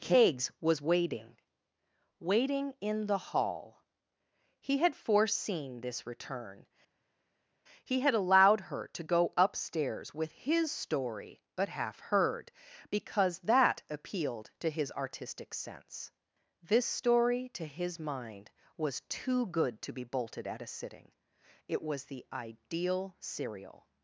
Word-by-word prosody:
Keggs 155 - +6
was 160 -2 +2
waiting 145 -9 0 0.8
waiting 270 +9 +1
in 215 0 -1
the 200 -2 -1
hall. - - -2 0.8
He 275 0 +1
had 330 0 +4
foreseen 200 - +1
this 125 0 -5
return. 120 -4 -9 1.2
He 260 0 0
had 285 -3 +5
allowed 190 0 +7
her - - -5
to 170 - -6
go 170 +1 +3
upstairs 165 -7 +1
with 160 0 -3
his 325 +3 +1
story 120 - -4
but - - 0
half - - -5
heard - - +1 0.4
because 195 -3 +1
that 245 +8 +5
appealed 150 - -5
to 165 - +1
his 150 -3 -2
artistic - - -7
sense. - - -8 0.5
This 225 +8 +3
story, 245 +1 +3
to 165 - -5
his 175 +3 -5
mind, 120 -10 -7 0.3
was 150 -4 -2
too 250 -1 -1
good 160 - 0
to - - -7
be 125 - -6
bolted 120 -1 -5
at - - -6
a - - -9
sitting; - - -10 0.6
it - - -2
was 145 -3 -4
the 135 -3 -10
ideal 170 +12 -4
serial. 95 -3 -7
170 Hz, 125 wpm, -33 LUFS, 130-215 Hz, 1.2 s, allowed